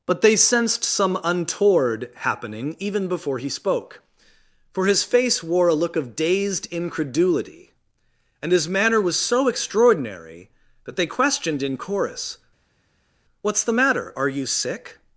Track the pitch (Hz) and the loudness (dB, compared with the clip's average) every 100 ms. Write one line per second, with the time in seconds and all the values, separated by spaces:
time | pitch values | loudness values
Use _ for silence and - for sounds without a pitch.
0 | - 175 220 214 - 240 233 - - - | -2 4 4 6 4 4 2 -2 -2 0
1 | 190 185 170 175 165 - 202 175 127 110 | 0 0 0 -2 -2 2 4 6 2 -2
2 | 120 - 131 107 107 107 139 165 202 202 | -8 -4 -4 -4 -8 -6 -8 -6 -4 -2
3 | 185 175 147 131 135 - 196 143 95 - | -2 -4 -4 -4 -6 -4 -2 -2 -4 -20
4 | _ _ _ _ _ _ _ - 190 196 | _ _ _ _ _ _ _ -2 2 2
5 | - 247 247 - 165 180 175 156 170 170 | 2 2 2 -2 0 2 4 4 0 -2
6 | 127 110 160 196 202 190 - 170 170 - | -4 -2 0 2 0 -4 -6 -6 -6 -4
7 | 143 127 180 147 101 80 - _ _ _ | -2 2 2 2 -2 -14 -20 _ _ _
8 | _ _ _ _ 160 180 151 190 220 226 | _ _ _ _ 0 0 0 0 2 2
9 | 180 160 - 247 269 - - 202 240 185 | 0 -2 0 2 2 0 -4 4 4 4
10 | 117 92 82 82 90 _ _ _ - 139 | -2 -10 -16 -18 -20 _ _ _ -8 -4
11 | 175 - 277 - 165 143 135 131 - 202 | -4 0 0 0 -4 -2 -4 -4 -4 -4
12 | 120 - - - _ _ _ _ _ _ | -4 -6 -12 -14 _ _ _ _ _ _
13 | _ _ _ _ 208 214 - 226 269 175 | _ _ _ _ -2 -2 0 2 2 2
14 | 90 110 139 139 131 - - 180 - - | -4 -2 -2 -2 -4 -4 -4 -6 -12 -20
15 | _ | _